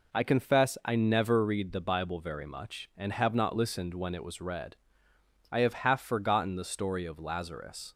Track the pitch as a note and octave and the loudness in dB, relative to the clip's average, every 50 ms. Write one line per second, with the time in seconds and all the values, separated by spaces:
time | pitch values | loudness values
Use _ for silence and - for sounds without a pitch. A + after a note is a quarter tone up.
0 | _ _ - A2 A#2+ - C#3+ C3 - - C#3+ C3+ C3+ C3 - - _ - A#2 A#2 | _ _ -4 -2 2 4 4 2 4 4 6 6 6 4 0 -8 _ 0 2 4
1 | A2+ A2 A2 A2+ A2+ G#2+ A#2+ A2+ G#2+ G#2 G#2+ G#2 G2+ F2+ E2+ F#2+ E2 F#2 F#2 F#2 | 4 6 4 4 4 4 4 4 4 2 0 0 -2 -2 -4 -4 -2 0 0 0
2 | F#2 F2 F2+ E2+ D#2+ E2+ D#2 D2+ D2 C#2+ C2+ C2+ - - - - - _ _ - | 0 -4 -6 -6 -6 -6 -6 -6 -8 -10 -10 -10 -10 -10 -12 -14 -14 _ _ -6
3 | G2 G2+ G2+ - A#2+ A2+ A2+ A#2 A2 E2+ - A2+ A#2 A2+ - - F2+ F2 F2 F2+ | -4 -4 0 2 2 4 4 4 2 2 2 2 0 0 0 -4 -4 -4 -4 -4
4 | F#2 F2+ F2+ E2+ - F2 - - F2 F2+ F2 E2 C2 - - _ _ _ _ _ | -4 -4 -4 -6 -8 -10 -10 -8 -6 -6 -6 -6 -8 -10 -14 _ _ _ _ _
5 | _ _ _ _ _ _ _ _ _ _ - A#2+ B2 A#2 - - - C3 C3 B2+ | _ _ _ _ _ _ _ _ _ _ 0 2 2 2 0 2 2 2 2 2
6 | - - B2 G#2+ G2+ G#2+ G#2 G#2+ F#2+ G2 F#2 F2+ F2 - - - G2+ F#2+ F#2+ F#2 | 0 -4 -4 -2 2 2 2 2 2 0 -4 -4 -6 -8 -6 -4 -2 -2 -2 -2
7 | F2 E2 D2+ D#2 D#2+ D#2 E2 F2 F2 E2+ D#2+ - - - - - - - _ | -4 -6 -8 -8 -8 -6 -6 -6 -6 -8 -10 -12 -12 -12 -14 -14 -14 -14 _